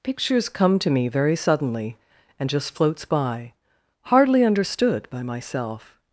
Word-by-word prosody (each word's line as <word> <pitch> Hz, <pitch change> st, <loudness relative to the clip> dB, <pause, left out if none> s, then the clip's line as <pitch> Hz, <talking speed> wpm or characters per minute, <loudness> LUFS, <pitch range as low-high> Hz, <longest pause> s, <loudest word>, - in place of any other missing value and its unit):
"Pictures 255 Hz, -3 st, -1 dB
come 190 Hz, -3 st, +3 dB
to 185 Hz, -2 st, 0 dB
me 130 Hz, -4 st, +1 dB
very 140 Hz, +6 st, +1 dB
suddenly 125 Hz, -9 st, -2 dB, 0.4 s
and 135 Hz, -1 st, -3 dB
just 145 Hz, 0 st, -3 dB
floats 155 Hz, -1 st, -1 dB
by, 120 Hz, -6 st, -3 dB, 0.5 s
hardly 260 Hz, -1 st, +5 dB
understood 215 Hz, +3 st, 0 dB
by 125 Hz, -1 st, -9 dB
myself. 120 Hz, -2 st, -8 dB
150 Hz, 135 wpm, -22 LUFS, 125-200 Hz, 0.5 s, hardly